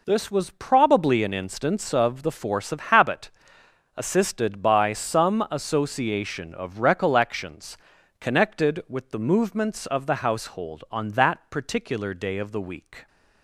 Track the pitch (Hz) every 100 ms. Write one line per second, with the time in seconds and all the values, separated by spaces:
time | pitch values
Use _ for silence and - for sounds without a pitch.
0 | - 208 - 196 180 _ - 262 294 269
1 | 156 120 104 98 95 - 143 202 - 135
2 | 117 131 151 - 107 101 - - - 226
3 | 170 82 - _ _ _ _ _ _ -
4 | - 180 202 - 110 101 104 107 104 107
5 | - 165 175 220 - 151 - 151 143 -
6 | 117 104 104 - 82 87 90 98 127 180
7 | 175 123 120 - 87 76 - - _ _
8 | _ _ - 127 - - 151 156 - 127
9 | - 110 117 202 220 214 214 - - 139
10 | 139 139 123 110 - - 82 78 - 113
11 | 107 107 135 - _ 147 - 233 - 117
12 | 101 92 101 98 101 107 92 82 _ -
13 | - _ _ _